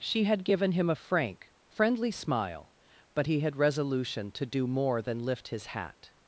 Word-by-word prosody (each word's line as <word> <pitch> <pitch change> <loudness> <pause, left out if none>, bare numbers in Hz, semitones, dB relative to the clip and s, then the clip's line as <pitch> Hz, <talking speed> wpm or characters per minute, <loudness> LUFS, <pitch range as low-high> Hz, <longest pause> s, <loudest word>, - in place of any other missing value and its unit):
She 225 -2 +2
had 210 -2 +3
given 195 0 +3
him 175 -1 +2
a 160 - +3
frank, - - -2
friendly 235 +2 +2
smile; 210 - -3 0.4
but 150 -1 +1
he 155 -1 +2
had 150 -3 -1
resolution 135 -7 +1
to 140 - -4
do 130 0 -1
more 130 -2 +1
than 120 0 -4
lift 125 -1 -3
his 110 -3 -7
hat. - - -9
145 Hz, 180 wpm, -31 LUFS, 125-185 Hz, 0.4 s, had